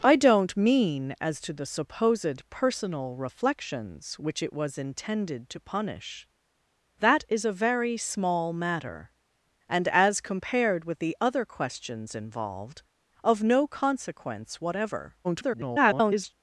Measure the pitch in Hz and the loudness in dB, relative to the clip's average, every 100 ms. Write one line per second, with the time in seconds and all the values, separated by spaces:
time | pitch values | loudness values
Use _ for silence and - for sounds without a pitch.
0 | 254 294 269 214 185 202 214 269 196 143 | 8 8 8 8 4 4 4 6 4 0
1 | 135 - 160 151 - 151 143 - 147 - | -4 -2 -2 -2 -8 -8 -6 -6 -6 2
2 | 226 226 165 135 - - 262 - 196 151 | 2 2 0 -4 -10 0 0 0 -6 -4
3 | 131 127 131 - 240 - - 135 104 78 | -6 -6 -8 0 0 0 -6 -6 -6 -12
4 | - - 151 - 160 147 147 143 135 135 | -14 -6 -6 -4 -4 -4 -6 -4 -8 -8
5 | - 214 190 127 127 - - 196 208 101 | -4 -4 -4 -6 -10 -16 -6 -6 -4 -8
6 | - - - _ _ _ _ _ _ _ | -12 -16 -18 _ _ _ _ _ _ _
7 | 214 302 - 220 220 185 226 247 240 233 | 2 2 0 -2 -2 0 -2 0 -2 -4
8 | - - 185 175 165 170 175 170 123 80 | -6 -2 0 0 -2 -2 -2 -4 -6 -12
9 | 80 _ _ _ _ _ - 175 175 175 | -18 _ _ _ _ _ -4 -2 2 4
10 | 196 202 - 190 - 247 233 175 165 160 | 4 2 -4 -6 -2 0 2 0 -4 -4
11 | 156 - 240 269 214 - 135 - - 113 | -4 0 0 0 -6 -4 -6 -6 -10 -8
12 | 110 113 110 113 107 95 110 156 _ _ | -8 -8 -8 -6 -6 -6 -12 -16 _ _
13 | _ _ 214 214 220 247 294 - 277 269 | _ _ 2 4 4 4 2 0 -2 -2
14 | - - 135 107 113 - 170 185 214 107 | -8 -10 -8 -8 -10 -6 -6 -4 -4 -6
15 | 71 _ 180 170 277 220 131 120 240 208 | -10 _ -4 -2 -2 -4 -2 4 4 6
16 | 220 202 - _ | 2 2 -4 _